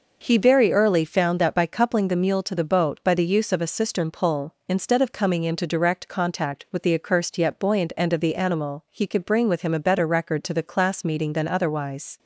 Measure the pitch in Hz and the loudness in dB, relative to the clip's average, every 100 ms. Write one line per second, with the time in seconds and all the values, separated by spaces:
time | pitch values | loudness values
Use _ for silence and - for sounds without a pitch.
0 | _ _ - 233 240 269 214 196 214 175 | _ _ 0 4 6 6 4 4 4 2
1 | 160 196 175 175 165 - 170 - 233 220 | 2 0 0 2 2 2 -2 0 0 2
2 | 190 175 185 190 - 170 156 185 156 - | 0 0 0 -2 -2 -4 0 2 0 0
3 | - 175 170 208 214 175 170 - 220 - | 0 0 2 0 0 -2 -2 -4 -4 -2
4 | 160 - 175 147 143 _ - 190 - 247 | -4 -2 -2 0 -6 _ -4 -4 0 0
5 | 254 - 196 175 165 165 165 165 170 180 | 0 0 -2 0 -2 -2 -2 0 0 -2
6 | - - 175 - 147 143 - 175 180 165 | -8 -4 -4 -2 -6 -6 -8 -4 0 0
7 | - 180 170 - 160 - 196 208 165 - | 0 0 0 0 -2 0 0 0 -2 -2
8 | 175 160 165 - 185 165 147 143 _ - | -2 0 -2 -2 -2 -2 -4 -8 _ -6
9 | 202 202 180 220 233 170 165 160 185 190 | -2 -2 0 0 2 0 0 0 0 0
10 | 160 165 - 151 - 170 - - 185 196 | 2 0 0 -4 -2 -4 -2 -2 0 -2
11 | 165 156 151 156 160 180 170 151 143 139 | -4 -2 -2 -2 -2 0 -2 -2 -6 -8
12 | - - | -12 -18